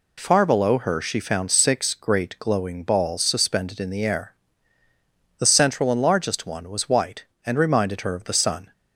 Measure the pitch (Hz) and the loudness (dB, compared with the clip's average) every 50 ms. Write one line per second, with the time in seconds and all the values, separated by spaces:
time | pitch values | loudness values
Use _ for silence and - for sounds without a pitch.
0 | _ _ _ - - - 175 196 202 170 123 104 98 101 123 127 - 95 85 80 | _ _ _ -18 2 4 4 4 6 4 4 4 4 4 2 2 0 -2 -4 -2
1 | - - - 110 - - 107 92 92 95 - - - 143 135 - - - - _ | -4 -4 -6 -6 -2 -2 -2 -2 0 0 2 2 4 2 2 0 -2 -6 -6 _
2 | - - 104 98 90 87 - _ - 113 104 98 92 90 87 87 82 - 107 98 | -2 0 0 0 0 -4 -8 _ -2 0 0 0 -2 -4 -8 -8 -2 0 2 2
3 | 87 82 85 85 - - - 117 - - - 98 92 90 104 - 98 92 95 101 | 2 0 -2 -2 -2 -2 0 -2 -2 -2 -2 -4 -4 -4 -8 -8 -8 -6 -4 -4
4 | 107 110 98 87 92 - _ _ _ _ _ _ _ _ _ _ _ _ _ _ | -2 -2 -2 -4 -6 -10 _ _ _ _ _ _ _ _ _ _ _ _ _ _
5 | _ _ _ _ _ _ _ _ 127 - - - 147 139 - - 139 127 120 120 | _ _ _ _ _ _ _ _ 0 2 4 4 4 2 2 0 0 0 0 2
6 | 131 156 190 190 - - 104 - - 95 82 82 85 90 101 101 - - 127 117 | 2 2 2 2 0 -4 -6 -6 -8 -10 -10 -10 -10 -10 -8 -8 -2 2 2 2
7 | 87 87 - - - _ _ _ _ 120 120 143 160 160 143 117 104 95 98 - | 2 -2 -8 -18 -20 _ _ _ _ -4 0 0 2 2 4 2 2 0 -4 -4
8 | - 98 90 90 - - 92 - - 104 82 85 101 - _ _ _ _ _ | -4 -6 -6 -6 -6 -4 -2 0 0 0 -2 -4 -10 -18 _ _ _ _ _